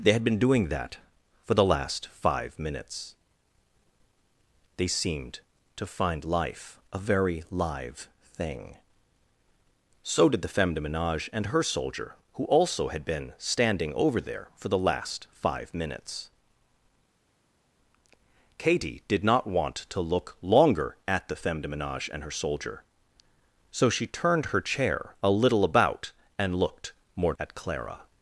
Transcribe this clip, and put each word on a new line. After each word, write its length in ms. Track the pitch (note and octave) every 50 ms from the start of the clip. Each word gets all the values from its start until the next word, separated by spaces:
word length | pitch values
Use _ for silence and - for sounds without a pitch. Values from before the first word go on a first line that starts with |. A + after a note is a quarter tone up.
| -
They 100 | G#2 G#2
had 100 | A#2 A2+
been 160 | A#2 A2+ G2+
doing 300 | A#2 B2+ C3+ B2 G2 D2
that 280 | D2 C#2 A#1+ - - - - _ _ _ _ _ _ _ _
for 80 | - A2+
the 100 | G#2 G2+
last 460 | F#2+ E2 C#2 C2+ - - - - -
five 460 | - - - E2+ C#2+ B1+ A#1+ - -
minutes. 560 | - D#2 D#2 D2 - - _ - - - - - _ _ _ _ _ _ _ _ _ _ _ _ _ _ _ _ _ _ _ _ _ _ _ _ _ _ _ _ _ _ _ _
They 100 | - F#2
seemed 540 | F2+ - - - F#2+ D#2+ C#2+ B1+ B1 - - _ _ _ _ _ _ _
to 100 | - G2+
find 400 | F#2 - - G2 F2 E2 D2+ D2+
life 540 | D#2+ E2+ E2+ D#2+ A#1+ - - - - - _ _ _
a 60 | -
very 460 | G2 F#2+ A2+ G2+ F#2+ F#2+ F#2 E2+ E2 E2 -
live 580 | F#2+ F2+ F2 E2 D2 C2+ C2 B1 C2+ - - _ _ _ _ _ _
thing. 420 | - F2 D#2 C2+ A#1 G1+ G1+ - - _ _ _ _ _ _ _ _ _ _ _ _ _ _ _ _ _ _ _ _ _ _ _ _
So 260 | _ - - - E3
did 140 | D#3 C3 -
the 60 | -
femme 260 | - - G#2 F#2+ F2+ D#2
de 80 | D2+
menage 480 | D2+ D2 D#2 D#2+ E2+ E2+ D#2+ D#2 - -
and 160 | - A2 G#2
her 140 | G#2 C3 E3
soldier, 540 | D#3 - - - C2 C2 - - - - - _ _ _ _
who 120 | - -
also 420 | - C#3 D#3 F3+ E3+ - - D2
had 180 | - D#2 D#2 C#2
been 280 | - D#2+ D2 C2+ B1+ -
standing 560 | _ - - - - A#2+ A2+ G#2 E2 E2 D2+ C#2
over 240 | - C3 D#3+ B2 G2
there 280 | - - A2+ G2 G2+ - _
for 140 | _ - G#2
the 80 | G2
last 500 | F#2 F#2+ F2+ D2 B1 - - - - - _ _ -
five 320 | - E2+ C#2 B1+ A#1+ -
minutes. 600 | - E2+ E2 D2+ A#1+ - _ - - - - - _ _ _ _ _ _ _ _ _ _ _ _ _ _ _ _ _ _ _ _ _ _ _ _ _ _ _ _ _ _ _ _ _ _ _ _ _ _ _ _ _ _ _ _ _
Katie 440 | - - D#3+ F3 E3+ - D2+ - - _ -
did 160 | G#2+ F2+ F#2+
not 200 | G#2+ A#2 B2+ -
want 300 | G#2+ F#2 E2+ D2+ C#2 - - - _
to 100 | - G2
look 380 | F2 D#2+ F2 F2 - - - _
longer 540 | - F2+ G#2+ C3 D#3+ D#3 G#2 D2 C#2 A#1+ - _ _
at 220 | - F#2+ F2+ -
the 80 | - D#2
femme 260 | - - F2+ E2 D#2
de 60 | C#2
menage 420 | C#2+ D2 C#2+ C#2+ C#2 C2+ C2 - - -
and 100 | C#2+ C#2
her 80 | D2
soldier, 540 | - - - D2+ D2 D2 - - - - _ _ _ _ _ _ _ _ _ _ _ _ _ _ _ _ _ _
so 180 | - - C3+ A#2+
she 180 | - - A#2
turned 400 | - - - - F3 F3 D#3+ C3+
her 140 | - - G2
chair 540 | - - - - C3 G#2 C#2+ - - - - _
a 100 | - G2
little 340 | G2 G#2 A#2+ C3 A#2+ G#2 G2
about 480 | E2+ D#2+ A#2+ G#2 C#2+ - - - - _ _ _ _ _ -
and 160 | G2+ F#2+ F2+
looked 380 | F2+ F2+ - - _ - - - _ _ _ _
more 160 | F#2 F2+ E2 D2+
at 160 | - D#2 - -
Clara. 460 | - - - E2 C2 A1+ G1+ G1+ - - _ _ _